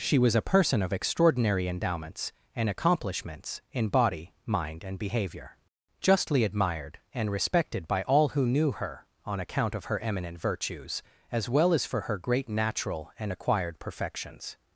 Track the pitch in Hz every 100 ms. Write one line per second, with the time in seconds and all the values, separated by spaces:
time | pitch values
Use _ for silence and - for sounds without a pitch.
0 | - 139 120 107 - 190 180 117 92 95
1 | - - 165 127 110 95 90 90 95 85
2 | 80 - - _ _ - 110 95 170 175
3 | 104 - - 76 - - _ 131 110 131
4 | 113 85 85 _ - 98 78 80 95 95
5 | 101 113 95 - 64 - _ _ _ _
6 | - 190 - 139 107 101 92 82 73 -
7 | _ 131 107 101 - 175 - 101 82 95
8 | 98 143 151 143 123 131 156 107 87 69
9 | _ _ - 98 90 - 113 101 - 104
10 | 113 98 87 85 110 92 - 87 135 -
11 | _ _ _ 120 110 135 180 160 - 117
12 | - 101 123 123 131 107 110 - 104 82
13 | 78 - 104 95 - 104 87 82 - -
14 | 85 - - 55 - - _